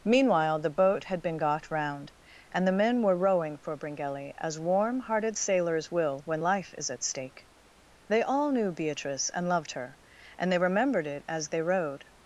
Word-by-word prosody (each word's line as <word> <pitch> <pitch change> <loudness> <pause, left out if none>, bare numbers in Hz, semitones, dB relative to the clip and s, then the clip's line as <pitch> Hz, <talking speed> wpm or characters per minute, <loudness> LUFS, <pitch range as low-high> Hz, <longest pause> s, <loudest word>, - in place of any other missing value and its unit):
Meanwhile 205 -10 +5
the 165 +1 -1
boat 190 +6 +4
had 185 -3 -4
been 170 -2 -3
got 155 0 0
round, 145 -2 -4 0.4
and 180 - +1
the 185 - +5
men 225 +5 +3
were 190 -3 +4
rowing 175 -5 +2
for 155 +1 -8
Bryngelly 140 -2 -7
as 160 -1 -4
warm 200 +10 +1
hearted 220 -2 -1
sailors 170 -6 +1
will 155 -5 0
when 160 -1 -3
life 180 +2 0
is 145 -3 -3
at 125 - -9
stake. 130 -1 -4 0.6
They 215 +2 +4
all 285 +3 +1
knew 225 -7 +1
Beatrice 145 -4 -2
and 175 0 -3
loved 170 -4 0
her, 125 0 -10 0.4
and 180 +1 +1
they 175 - +4
remembered 185 - +2
it 145 -1 -8
as 160 -1 -4
they 165 -1 -1
rowed. 165 -5 -1
165 Hz, 185 wpm, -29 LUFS, 150-190 Hz, 0.6 s, Meanwhile